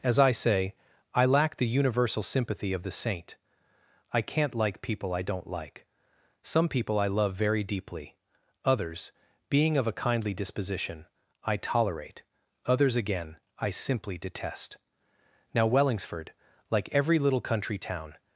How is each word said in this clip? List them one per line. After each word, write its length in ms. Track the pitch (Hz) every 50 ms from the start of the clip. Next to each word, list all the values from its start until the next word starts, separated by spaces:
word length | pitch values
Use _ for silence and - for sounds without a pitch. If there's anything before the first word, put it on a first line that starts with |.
| -
As 140 | 131 113
I 140 | 135 135 135
say, 420 | 123 - - 120 104 95 95 95 - _ _ _ _ _ _ _ -
I 120 | 123 127
lack 320 | 127 131 139 151 156 -
the 100 | - 127
universal 560 | 117 117 135 139 131 110 123 123 113 - 113 101
sympathy 500 | - - 135 120 - 104 - - 98 92
of 100 | 90 90
the 80 | 98
saint. 440 | - - - 117 98 85 - - - _ _ _ _ _ _ _ _ _ _ _ _ _ _ _
I 100 | - 120
can't 340 | 113 - - 156 151 135 -
like 260 | 117 110 107 98 -
people 320 | - - 107 - - 92 90
I 80 | 90
don't 260 | 95 95 95 92 -
like. 380 | 87 90 85 78 73 _ - _ _ _ _ _ _ _ _ _ _ _ _
Some 260 | - - - 160 170
people 320 | 165 - 127 110 - 107 104
I 80 | 101
love 280 | 101 98 107 107 98 95
very 280 | 92 107 104 110 107 101
deeply; 540 | 98 104 92 - - 85 80 73 - _ _ _ _ _ _ _ _ _ _ _
others, 460 | 135 131 107 92 82 82 - - - _ _ _ _ _ _ _ _
being 260 | 139 143 156 160 156
of 80 | 143 117
a 140 | 113 - -
kindly 340 | - 123 120 117 104 104 98
disposition, 720 | 90 98 - - - 95 92 98 90 - - 85 80 80 _ _ _ _ _ _ _ -
I 120 | 110 107
tolerate; 680 | 101 - - - 117 113 101 85 78 73 - - - _ _ _ _ _ _ _ _ _
others 300 | - 127 123 143 135 117
again 420 | 123 107 101 98 90 82 80 80 - _ _ _ -
I 100 | 113 104
simply 480 | 101 - - - 131 110 - 104 92
detest. 600 | 87 - 92 _ - - 85 - - - - - - _ _ _ _ _ _ _ _ _ _ _ _ _ _ -
Now 140 | 120 113
Wellingsford, 600 | 113 117 135 143 139 117 101 - - 87 82 80 - - _ _ _ _ _ _ _
like 180 | 113 107 101 - -
every 260 | 143 139 156 170 156
little 220 | 139 139 131 127
country 360 | - - 117 107 - - 110
town 380 | 95 - - 92 80 78 78 - - _ _ _